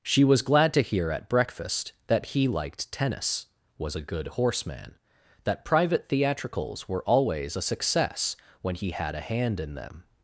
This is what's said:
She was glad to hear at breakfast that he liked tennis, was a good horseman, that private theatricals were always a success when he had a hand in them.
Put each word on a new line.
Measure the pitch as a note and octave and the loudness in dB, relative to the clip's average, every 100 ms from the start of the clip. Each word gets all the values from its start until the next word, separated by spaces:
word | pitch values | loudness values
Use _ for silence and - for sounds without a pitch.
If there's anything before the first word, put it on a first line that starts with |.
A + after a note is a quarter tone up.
She | - - | 2 4
was | C#3 C3 | 6 6
glad | B2 D3 D#3 | 6 4 6
to | D#3 | 2
hear | A#2 G2 E2 | 2 0 0
at | D2+ - | -2 2
breakfast | B2 A#2+ - - - - _ - | 2 2 -4 -6 -6 -8 _ 0
that | A2+ - | 0 2
he | C#3+ C3+ | 0 2
liked | F2 D2+ - - | 0 -4 -8 -12
tennis, | - C3+ - - - - _ _ _ | -2 -2 -2 -4 -6 -10 _ _ _
was | D2+ D#2+ | -6 -6
a | |
good | D2+ E2+ D2 | -6 -6 -4
horseman, | - B2 - - B1+ G1+ _ _ _ _ _ | 0 0 0 -8 -10 -14 _ _ _ _ _
that | - F#2 - | -4 -4 2
private | D#3+ F3 E3 - | 2 4 0 0
theatricals | C#3 C#3 C#3 B2 - B1+ - - | 0 0 -2 -4 -4 -4 -8 -4
were | F#2 | -4
always | - B2 B2+ D#2 C#2+ F#2 | 2 2 2 -2 -4 -4
a | |
success | - A2+ - E3+ C#3+ - - - _ _ | -4 -4 -2 0 -2 -4 -8 -8 _ _
when | F#2 F2 | -6 -2
he | G2 | -4
had | - D#2 D2+ | -4 -4 -6
a | |
hand | - A2+ B2 F#2 | -4 -2 0 -2
in | D2+ C#2+ | -4 -8
them. | - D#2 - _ | -10 -14 -20 _